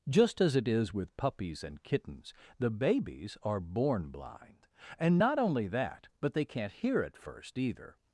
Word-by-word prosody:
Just 220 Hz, -, +6 dB
as 170 Hz, -7 st, +5 dB
it 135 Hz, -, +3 dB
is 110 Hz, -4 st, +2 dB
with 95 Hz, -3 st, -5 dB
puppies 95 Hz, -, -4 dB
and 75 Hz, -2 st, -12 dB
kittens, 70 Hz, -2 st, -4 dB, 0.3 s
the 120 Hz, -1 st, +2 dB
babies 105 Hz, -, 0 dB
are 105 Hz, -1 st, -1 dB
born 95 Hz, -, 0 dB
blind; 70 Hz, -1 st, -16 dB, 0.3 s
and 170 Hz, +2 st, +5 dB
not 250 Hz, +9 st, +5 dB
only 140 Hz, -, +2 dB
that, -, -, -3 dB
but 145 Hz, -, -1 dB
they 155 Hz, -2 st, +2 dB
can't 105 Hz, -7 st, -6 dB
hear 260 Hz, -, +1 dB
at -, -, -9 dB
first, -, -, -14 dB
either. 125 Hz, -4 st, -4 dB
115 Hz, 175 wpm, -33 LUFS, 95-155 Hz, 0.3 s, Just